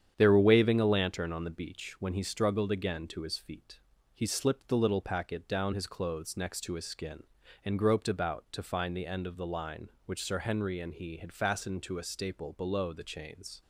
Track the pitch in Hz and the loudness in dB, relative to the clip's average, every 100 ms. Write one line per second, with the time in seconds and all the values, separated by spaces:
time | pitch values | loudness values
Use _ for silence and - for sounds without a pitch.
0 | _ - 107 101 101 113 110 113 110 101 | _ 6 10 10 10 8 8 4 4 4
1 | 92 - 85 82 85 82 87 - - - | 2 -2 -4 -4 -6 -8 -10 -10 -14 -6
2 | 95 92 92 - 107 101 101 101 95 80 | -4 -2 -4 0 2 2 -2 -2 -2 -6
3 | 82 - 80 - - 78 _ - _ _ | -8 -8 -8 -10 -10 -16 _ -20 _ _
4 | _ _ 107 - 135 131 - 120 113 98 | _ _ -4 2 0 0 0 2 4 2
5 | - 90 - 85 - 98 98 98 92 - | 0 -4 -4 -10 -4 -2 0 -2 -6 -4
6 | 90 80 82 - 90 - - 85 - - | -4 -4 -8 -6 -6 -6 -6 -6 -8 -10
7 | 80 73 - _ - - 101 101 107 107 | -10 -12 -18 _ -20 -10 -4 2 4 4
8 | - 92 85 71 _ - - 92 90 90 | 0 -2 -2 -4 _ -12 -4 -2 -2 -4
9 | 82 92 90 87 87 85 80 78 - _ | -4 -4 -6 -6 -4 -4 -6 -10 -14 _
10 | - 92 - 92 117 107 101 90 85 82 | -10 -8 -4 -4 -2 -2 -2 -4 -6 -8
11 | 87 80 - - 101 104 98 92 - 90 | -10 -10 -12 -4 -2 -2 -4 -8 -6 -6
12 | 82 - 95 - 76 - 90 98 90 80 | -6 -6 -6 -6 -12 -6 -2 -2 -2 -6
13 | - 80 76 80 - - | -12 -12 -12 -14 -16 -16